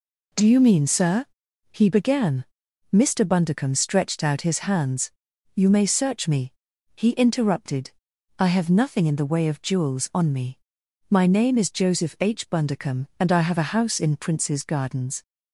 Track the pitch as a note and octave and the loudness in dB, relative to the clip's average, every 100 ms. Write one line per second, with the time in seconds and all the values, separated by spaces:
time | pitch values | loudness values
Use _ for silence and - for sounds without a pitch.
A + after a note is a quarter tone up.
0 | _ _ _ - G#3+ B3+ B3+ F3 C#3+ - | _ _ _ 0 4 6 6 6 2 0
1 | F3 G3+ C#4+ _ _ _ _ - G#3 G#3 | 0 0 -4 _ _ _ _ 0 2 2
2 | B3+ C#4 F#3+ C3 - _ _ _ _ G3 | 0 0 0 -2 -8 _ _ _ _ 2
3 | C#4+ - F3 F#3 D#3+ C#3+ C3+ C3+ - G3 | 2 0 0 0 0 -2 -4 -4 0 -2
4 | - - D3+ C#3 E3+ D#3 - F#3+ C3+ B2+ | -2 -4 -2 -2 -2 -4 -2 -2 -2 -4
5 | - _ _ _ _ - F#3+ G#3 G3 - | -8 _ _ _ _ 0 2 4 2 -2
6 | C4+ B3+ - C#3+ B2+ _ _ _ _ - | -4 -4 -2 -2 -4 _ _ _ _ -2
7 | A3+ A#3+ B3 A#3+ G#3+ E3 - C#3 C3 _ | -2 2 2 2 0 -2 -4 -6 -6 _
8 | _ _ _ - F#3 F#3 E3 F#3 C#4 A#3 | _ _ _ -2 0 2 2 2 2 0
9 | D#3+ D3 C#3+ E3 D#3+ D3 - F#3+ D3 C3 | 0 0 -2 -2 -2 -4 -4 -2 -2 -4
10 | - F3+ E3 C3 B2+ - _ _ _ _ | -4 -2 -2 -2 -6 -10 _ _ _ _
11 | _ F#3+ F3+ G3 B3 B3 F3+ - F#3 F3+ | _ 2 4 4 2 0 -2 -2 -2 0
12 | E3 - F#3+ A3+ - E3+ D3 C#3 D3 B2+ | -4 -2 -4 -4 -4 -2 -2 -4 -6 -6
13 | C#3 _ F3+ F3 E3 F3 D3 G#3+ A3+ - | -8 _ 0 2 2 -2 -2 -2 -2 -2
14 | D#3 D3 - D#3 - C#3+ - D3+ C3 C3 | -2 -2 -4 -4 -4 -6 -4 -4 -4 -6
15 | B2+ - _ _ _ | -8 -10 _ _ _